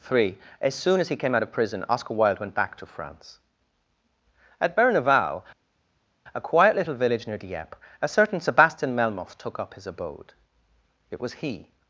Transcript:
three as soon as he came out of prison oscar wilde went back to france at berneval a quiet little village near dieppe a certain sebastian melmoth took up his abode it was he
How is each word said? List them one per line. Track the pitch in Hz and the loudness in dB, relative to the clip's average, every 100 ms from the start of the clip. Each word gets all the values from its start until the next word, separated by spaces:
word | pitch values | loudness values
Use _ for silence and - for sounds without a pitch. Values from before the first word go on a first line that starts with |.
three | - 127 101 95 - - | 0 2 2 -2 -20 -4
as | 135 | -4
soon | - 180 190 | -2 0 0
as | 170 | 0
he | |
came | 147 135 | -2 0
out | 120 | 0
of | 107 | -2
prison | - 110 101 92 | -2 -2 -2 -4
oscar | 123 - | -4 -2
wilde | 110 107 92 | 2 2 2
went | 101 | -4
back | 101 98 - | -4 -4 -6
to | - | -16
france | - 76 80 - - _ _ _ _ _ _ _ _ _ _ _ _ | -12 -14 -14 -20 -20 _ _ _ _ _ _ _ _ _ _ _ _
at | - | -2
berneval | 170 247 190 131 131 80 78 - - _ _ _ _ _ _ - | 2 2 4 4 4 2 -6 -12 -20 _ _ _ _ _ _ -12
a | 123 | -12
quiet | - 160 196 | 0 4 4
little | 202 165 | 4 -4
village | 123 123 117 117 | 0 0 0 -4
near | |
dieppe | 104 92 85 80 - - - | -10 -8 -12 -12 -18 -20 -8
a | 147 | -2
certain | - 214 180 | 2 2 2
sebastian | 151 127 160 - 135 | 0 6 4 4 -4
melmoth | 120 113 95 85 - | 0 -2 -2 -12 -12
took | - - | -12 -10
up | 98 | -12
his | - | -12
abode | 98 85 85 71 - _ _ _ _ _ _ _ _ | -14 -8 -10 -10 -20 _ _ _ _ _ _ _ _
it | - | -10
was | 120 | -10
he | - 151 98 - _ | -8 -8 -10 -14 _